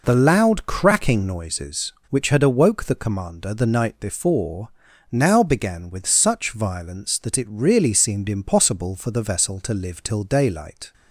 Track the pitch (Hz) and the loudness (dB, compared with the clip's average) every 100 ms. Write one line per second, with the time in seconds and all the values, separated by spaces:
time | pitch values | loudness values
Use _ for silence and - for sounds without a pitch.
0 | - 123 139 185 226 214 - - 190 208 | 2 4 6 6 4 2 -2 2 2 4
1 | - 113 95 90 82 - 71 - - _ | 2 0 0 -6 -8 -8 -8 -8 -10 _
2 | _ 135 - 147 139 123 180 220 - 131 | _ -2 2 4 4 6 4 2 -4 -2
3 | 113 98 87 85 95 107 117 117 113 - | -2 -4 -6 -10 -8 0 2 2 0 -4
4 | 101 - 175 147 80 85 113 - _ _ | -10 -2 0 0 -2 -8 -14 -18 _ _
5 | _ 117 156 220 180 131 101 87 87 92 | _ 0 4 4 4 0 -2 -6 -10 -8
6 | - - 214 233 - 110 107 90 85 92 | -2 2 2 0 -6 -2 -4 -4 -10 -10
7 | - - 113 131 110 104 147 233 143 101 | -6 -6 -4 -4 -6 0 2 4 4 2
8 | - 101 101 101 - 202 - 92 90 95 | 0 -2 -2 -4 0 2 2 -2 -6 -6
9 | 123 113 107 92 - 95 - 104 92 87 | -4 -4 -4 -2 -4 -4 -6 -4 -6 -8
10 | - 107 95 139 135 80 71 _ - _ | -6 -4 0 2 2 -2 -12 _ -20 _
11 | _ | _